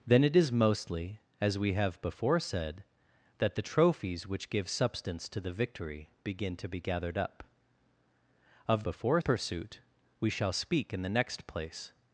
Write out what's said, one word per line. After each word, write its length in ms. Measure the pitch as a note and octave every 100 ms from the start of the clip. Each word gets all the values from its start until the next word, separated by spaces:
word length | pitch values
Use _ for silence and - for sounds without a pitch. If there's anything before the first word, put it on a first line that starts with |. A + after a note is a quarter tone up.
| -
Then 160 | B2
it 120 | D3
is 160 | D#3+ D3+
mostly, 680 | A#2+ A2 G#2 - E2+ F2 G#2+ _ _
as 200 | G#2 G2
we 140 | G2+
have 280 | F#2+ G2+ -
before 380 | E2+ - A#2 E3
said, 440 | - F#2 D#2+ F2+ - _ _ _ _ _
that 160 | G#2+
the 60 | -
trophies 680 | - - F3 D#3+ F#2 F2 F#2
which 220 | G2 -
give 200 | G#2+ F#2+
substance 580 | - B2 - - E2+ -
to 120 | G#2+
the 100 | F#2
victory 580 | F2+ B2 - D#2+ D2+ D2+ _
begin 320 | - F#2 G2 F2+
to 120 | F#2
be 100 | F#2
gathered 380 | F#2+ F2 E2+ F2+
up. 260 | F#2 _ - _ _ _ _ _ _ _ _ _ _ - -
Of 160 | A2
before 380 | G#2+ - A2+ E3
pursuit 640 | D#3 A#2 - F2 F#2 - _ _ _ _
we 80 | A2+
shall 240 | - G2+
speak 400 | F2+ - E3 -
in 100 | F#2+
the 60 | F#2
next 380 | A2+ B2+ - -
place. 480 | - D#2+ - - _ _